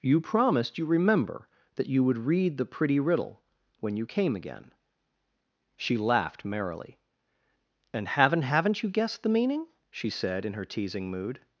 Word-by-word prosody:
You 140 +4 +5
promised 170 - +2
you 165 - -1
remember 175 +6 +2 0.3
that - - -2
you 135 -1 +3
would 125 -3 +1
read 175 0 +2
the 130 - -1
pretty 140 0 +1
riddle, 165 +4 0 0.4
when 105 -1 -3
you 115 +1 -4
came 195 - 0
again." 90 - -12 1.0
She 125 - 0
laughed 120 +2 +1
merrily. 100 -4 -6 1.0
"And - - -4
haven't 140 +4 +5
haven't 160 - +2
you 220 - -1
guessed 220 +3 -1
the 220 - 0
meaning?" 260 +8 +1 0.2
she 115 - -4
said 95 -2 -3
in 110 - -5
her 100 -2 -7
teasing 95 -2 -5
mood. 95 0 -7
140 Hz, 160 wpm, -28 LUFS, -, 1.0 s, You